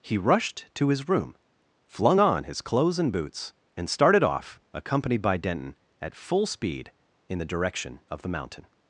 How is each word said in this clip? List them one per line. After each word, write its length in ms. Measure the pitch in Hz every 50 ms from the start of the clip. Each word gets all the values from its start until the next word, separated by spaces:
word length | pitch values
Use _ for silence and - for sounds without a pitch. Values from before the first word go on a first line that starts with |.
He 160 | _ - 110
rushed 480 | 101 90 117 175 226 - - - - - _ _
to 140 | - 143 139
his 180 | 139 135 139
room, 280 | 156 190 143 - - - _ _ _ _ _ _ _ _ _ _
flung 360 | _ - - 98 131 185 190
on 260 | 208 185 110 73 71
his 160 | - 73 -
clothes 380 | - - 117 123 156 175 180 170
and 120 | 170 135
boots, 420 | 92 90 76 60 - - - - _ _ _ _ _
and 140 | - 87 82
started 340 | - - 147 165 202 202 151
off, 380 | 87 69 65 - - - _ _ _ -
accompanied 480 | 76 - - 139 139 135 131 123 110
by 160 | 101 104 95
Denton, 380 | 87 80 95 85 76 65 69 71 _ _ _ _ _
at 140 | 80 80 -
full 320 | - - - 170 196 214
speed, 460 | 202 - _ 117 92 71 65 62 - _ _ _ _ _ _ _ _
in 100 | 92
the 140 | 87 82 78
direction 480 | 87 85 90 92 - - - 62 62 - _ _
of 120 | - 76
the 60 | -
mountain. 400 | 90 87 78 67 - - - - _ _ _ _